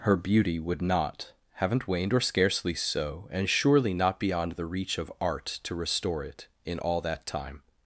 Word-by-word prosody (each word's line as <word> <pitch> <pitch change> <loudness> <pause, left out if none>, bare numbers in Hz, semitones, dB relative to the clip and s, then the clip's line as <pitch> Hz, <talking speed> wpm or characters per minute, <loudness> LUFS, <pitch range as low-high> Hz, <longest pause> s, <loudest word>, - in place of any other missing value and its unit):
Her 100 -3 +5
beauty 95 -2 +2
would 85 +3 -4
not 90 +1 -1 0.3
haven't 130 +2 +1
waned 95 +1 -1
or 125 - +5
scarcely 95 -6 +2
so, 80 +3 -2
and 95 +1 -2
surely 140 -1 +5
not 95 +1 +1
beyond 85 -4 -1
the 85 -1 -6
reach 95 +3 -3
of - - -6
art - - -2
to 90 - -6
restore 85 -1 -1
it - - -13 0.2
in 85 0 -5
all 85 0 -1
that 80 -1 -5
time. 70 +1 -7
90 Hz, 185 wpm, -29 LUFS, 85-95 Hz, 0.3 s, Her